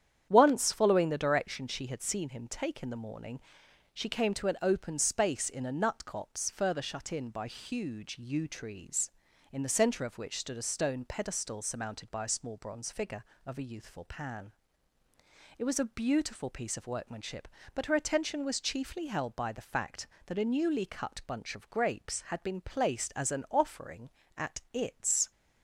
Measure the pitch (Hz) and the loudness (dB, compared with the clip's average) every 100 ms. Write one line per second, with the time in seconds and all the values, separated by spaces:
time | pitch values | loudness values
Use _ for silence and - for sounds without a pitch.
0 | _ _ _ 208 294 254 - - 214 190 | _ _ _ 10 10 8 2 6 8 8
1 | 165 147 143 143 - - 127 - 131 131 | 6 2 4 4 2 -8 -6 -6 -6 -4
2 | - 208 147 120 120 - 311 - 127 117 | -2 -2 -4 -6 -10 -4 -4 -4 -6 -6
3 | 110 110 110 127 - - - - _ - | -8 -8 -10 -10 -14 -20 -20 -20 _ -6
4 | 226 - 220 202 196 170 190 190 - 151 | -4 2 2 4 0 2 4 4 2 0
5 | - - 208 131 - 131 127 143 220 - | 2 4 2 2 -4 -2 -2 0 0 -2
6 | - 208 - - - - 190 151 - 139 | -8 -8 -8 -4 -6 0 0 0 -4 -8
7 | - 160 123 113 113 - - 247 175 110 | -6 -4 -4 -6 -6 -8 -6 -4 -2 -4
8 | 104 - 120 147 160 - 113 98 85 - | -8 -10 -4 -2 -2 -6 -10 -10 -4 -2
9 | - _ _ _ _ 135 135 - 226 - | -2 _ _ _ _ -4 0 6 6 4
10 | 120 - 104 - - 117 - - 151 127 | -6 -4 -6 -6 -6 -4 -4 0 0 0
11 | 123 - 202 - - 107 - 117 110 107 | -6 -4 -2 -4 -4 -4 -4 -4 -6 -6
12 | 104 110 110 - 123 107 110 113 113 - | -8 -6 -2 -2 -2 -8 -8 -8 -8 -4
13 | 208 104 - _ - 139 131 110 - - | -4 -6 -10 _ -10 -8 -8 -10 -12 -16
14 | 87 - 139 110 98 _ _ _ _ _ | -14 -8 -8 -8 -10 _ _ _ _ _
15 | _ _ _ - - - 240 269 247 - | _ _ _ -20 -20 -4 0 2 0 0
16 | 233 294 302 - 127 - 117 - 120 120 | 4 4 2 -4 -6 -6 -6 -6 -4 -6
17 | - 113 - - - - - - 269 302 | -4 -10 -8 -10 -12 -20 -10 -6 2 2
18 | - 311 311 294 277 254 - 269 269 359 | 4 2 2 -2 -2 -2 -2 -2 -4 -6
19 | 311 190 123 - 117 110 - 131 104 - | -2 0 0 -2 -4 -4 -2 -2 -2 -8
20 | - - - 180 226 262 339 285 190 - | -14 -16 -6 0 2 4 4 2 -2 -4
21 | - - - 117 - 104 - 214 233 113 | -6 -6 -8 -8 -6 -12 -4 0 2 0
22 | - - - 175 190 185 - - 226 120 | -6 -8 -4 -4 -4 -6 -6 2 2 2
23 | - - 135 139 - 269 302 - - 151 | -4 -2 -2 -2 2 2 2 -2 -12 -12
24 | 123 _ _ - - - _ 247 233 _ | -16 _ _ -8 -6 -8 _ -4 -4 _
25 | - - - _ _ _ | 0 2 0 _ _ _